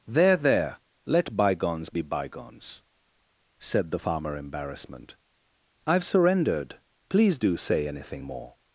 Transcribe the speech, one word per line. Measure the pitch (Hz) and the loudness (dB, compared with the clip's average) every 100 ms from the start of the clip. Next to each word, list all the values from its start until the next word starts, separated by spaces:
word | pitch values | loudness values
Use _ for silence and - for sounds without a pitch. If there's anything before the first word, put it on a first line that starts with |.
| - | 0
"There, | 127 185 180 | 2 4 4
there! | 143 107 73 - _ _ | 4 2 0 -6 _ _
Let | - 160 175 | 0 0 0
bygones | 107 101 90 90 80 80 | 2 2 2 -2 -2 -4
be | 82 | -6
bygones," | 76 73 71 - 117 117 - - _ _ _ _ _ _ _ _ | -4 -6 -6 -12 -16 -12 -12 -12 _ _ _ _ _ _ _ _
said | - 110 85 | -2 -2 -2
the | 85 | -4
farmer | - 80 76 73 | -2 -4 -4 -8
embarrassment. | 71 73 71 71 - 64 - - _ _ _ _ _ _ - | -8 -8 -8 -10 -12 -14 -20 -20 _ _ _ _ _ _ -2
"I've | 180 | 0
surrendered. | 180 190 175 190 131 78 69 - _ _ _ | 2 4 4 4 2 0 -4 -14 _ _ _
Please | 196 220 143 | 4 4 4
do | 101 82 | 0 0
say | - 82 73 | 0 0 0
anything | 71 69 69 | -6 -10 -10
more." | 67 64 60 _ _ | -8 -10 -12 _ _